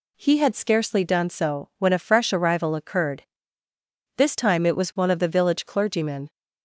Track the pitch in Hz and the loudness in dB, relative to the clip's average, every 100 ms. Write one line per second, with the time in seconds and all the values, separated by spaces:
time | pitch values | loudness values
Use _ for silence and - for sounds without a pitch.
0 | _ _ - 294 285 - - 220 220 208 | _ _ 0 4 2 0 0 0 2 -2
1 | 175 180 175 - 156 143 - _ 185 180 | 0 0 -2 -2 -2 -4 -10 _ 2 2
2 | - 220 240 185 170 170 160 156 - 190 | 2 0 2 0 0 0 -2 -4 -4 -2
3 | 151 135 _ _ _ _ _ _ _ _ | -2 -6 _ _ _ _ _ _ _ _
4 | _ - 294 - 226 170 170 160 180 - | _ 0 0 2 0 2 0 0 -4 -2
5 | 185 175 175 180 180 170 - 202 208 180 | 0 0 0 2 0 -2 -4 -4 -2 -2
6 | 151 139 143 _ _ _ | -4 -6 -10 _ _ _